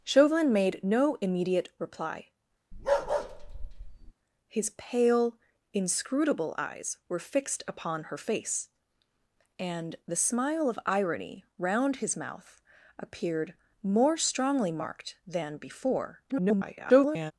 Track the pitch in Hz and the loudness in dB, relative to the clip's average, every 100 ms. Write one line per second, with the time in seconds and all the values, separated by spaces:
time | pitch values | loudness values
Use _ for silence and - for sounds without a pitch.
0 | - 269 294 320 311 208 190 - 190 226 | 6 6 8 6 4 4 2 0 0 4
1 | 285 - 190 180 180 180 170 _ 165 - | 2 2 -2 0 2 2 0 _ -10 -6
2 | 160 - - _ _ _ _ - - 571 | -6 -6 -14 _ _ _ _ -8 0 0
3 | - - - - - - - - - - | 2 -4 -4 -14 -12 -8 -8 -8 -14 -14
4 | - _ _ _ _ 226 208 - - 240 | -20 _ _ _ _ -4 -4 -8 -6 2
5 | 240 240 233 233 _ _ _ 202 185 - | 4 6 2 -2 _ _ _ -2 0 -2
6 | - 269 311 - 160 - 147 - - - | -2 0 2 0 -2 -4 -8 -8 -12 -12
7 | _ 175 - 277 277 - - - 170 160 | _ -6 -2 -4 -2 -8 -8 -8 -6 -6
8 | 156 151 - 214 - - - _ _ _ | -8 -8 -4 -4 -4 -8 -8 _ _ _
9 | _ _ _ _ _ - 180 170 165 - | _ _ _ _ _ -10 -6 -6 -8 -10
10 | - 170 - 240 269 320 285 - - 196 | -6 -2 0 0 0 0 0 -2 0 0
11 | 185 135 87 196 _ - 180 214 277 262 | 0 -2 -6 -14 _ -4 0 2 2 0
12 | 208 175 131 - - _ _ - - - | -2 -2 -6 -10 -18 _ _ -20 -20 -16
13 | - - 175 160 156 - _ _ 196 208 | -16 -6 -2 -2 -4 -8 _ _ 0 4
14 | 277 320 - - 262 277 190 160 120 - | 4 4 -2 0 0 0 0 -2 -8 -10
15 | - - - 170 147 151 131 - 262 180 | -16 -18 -8 -6 -6 -10 -14 -4 0 0
16 | - - _ 269 180 208 - - - 262 | -2 -10 _ 0 4 2 0 -8 6 6
17 | 277 311 156 | 6 0 -4